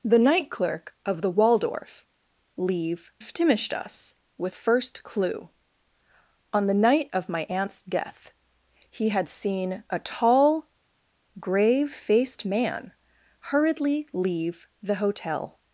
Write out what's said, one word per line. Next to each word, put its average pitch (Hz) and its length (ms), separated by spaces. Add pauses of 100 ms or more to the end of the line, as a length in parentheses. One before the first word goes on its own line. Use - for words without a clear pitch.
The 233 160
night 277 300
clerk - 460 (100)
of 175 160
the 190 80
Waldorf 208 760 (500)
leave 175 600
ftimished - 560
us - 420 (220)
with 180 180
first - 540
clue. 175 460 (1000)
On 202 140
the 196 80
night 233 380
of 185 180
my 165 180
aunt's 190 360
death - 480 (580)
he 220 200
had 196 180
seen 190 640
a 175 100
tall, 277 680 (760)
grave 220 500
faced 247 560
man, 202 460 (480)
hurriedly 294 720
leave 175 560 (120)
the 196 160
hotel. 185 640 (140)